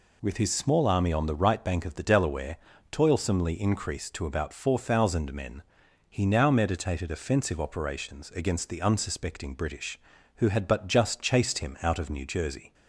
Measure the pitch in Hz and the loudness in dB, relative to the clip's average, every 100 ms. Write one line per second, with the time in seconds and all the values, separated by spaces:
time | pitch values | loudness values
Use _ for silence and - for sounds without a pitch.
0 | _ _ 104 92 110 - - 160 127 92 | _ _ -4 0 -2 0 2 2 4 4
1 | 87 78 78 76 98 110 - 87 87 - | 4 2 0 2 2 2 0 -2 -2 -6
2 | 85 107 82 67 67 85 - - _ - | 4 4 4 -2 -8 -12 -16 -20 _ 2
3 | 156 131 - 95 85 82 101 98 - 71 | 4 4 2 2 2 0 0 0 -4 -8
4 | - - 82 78 73 - 135 127 - 113 | -10 -6 -4 -4 -4 -2 0 0 0 2
5 | 107 85 71 69 65 65 - _ _ _ | 2 2 -4 -8 -10 -14 -18 _ _ _
6 | _ - 98 107 143 127 101 92 - 87 | _ -2 2 4 4 4 2 0 -2 -4
7 | 85 78 - 135 - 80 71 87 73 69 | -4 -8 0 0 0 -4 -4 -2 -4 -4
8 | - 71 73 90 87 82 - 82 95 107 | -10 -14 -10 -4 0 -2 -4 -2 2 2
9 | - - 85 - 71 67 80 - - - | -2 -6 -8 -8 -10 -4 -4 -4 -12 -12
10 | - - _ - 113 95 90 107 92 123 | -18 -20 _ 0 2 2 0 -2 4 2
11 | 107 - - 127 120 - 73 67 82 82 | 2 -2 2 2 2 -4 -6 -2 0 0
12 | 76 73 67 92 78 67 - _ | -2 -6 -4 -2 -4 -6 -16 _